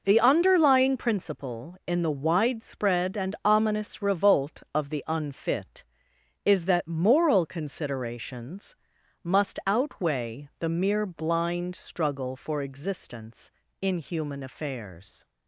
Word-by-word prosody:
The 200 +3 +6
underlying 270 -1 +6
principle 165 - -4
in 175 -1 0
the 160 - +1
widespread 185 - +1
and 190 0 -2
ominous 215 0 +2
revolt 195 -7 +2
of 150 -1 -1
the 150 -2 -3
unfit 150 -4 -4 0.6
is 195 -4 +4
that 175 -3 +2
moral 200 - +4
considerations 140 - -6 0.5
must 195 +3 +2
outweigh 145 - -1
the 165 - -1
mere 195 +5 +1
blind 170 0 -2
struggle 135 -8 -3
for 150 +2 -4
existence 135 - -7 0.3
in 190 -2 0
human 145 -4 -5
affairs. 115 - -8
170 Hz, 105 wpm, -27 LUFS, 140-200 Hz, 0.6 s, The